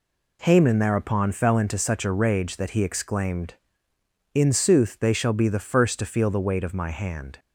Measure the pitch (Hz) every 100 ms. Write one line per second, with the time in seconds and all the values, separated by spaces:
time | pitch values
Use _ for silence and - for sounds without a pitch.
0 | _ _ _ _ - 180 143 110 107 104
1 | - 107 101 98 120 113 107 101 - 110
2 | 101 95 113 101 90 - 95 110 95 -
3 | - 104 95 90 85 _ _ _ _ _
4 | _ _ _ 139 143 127 - 170 113 -
5 | 113 110 120 110 110 101 - 131 120 -
6 | 104 117 110 98 95 95 87 92 82 80
7 | 98 80 67 - _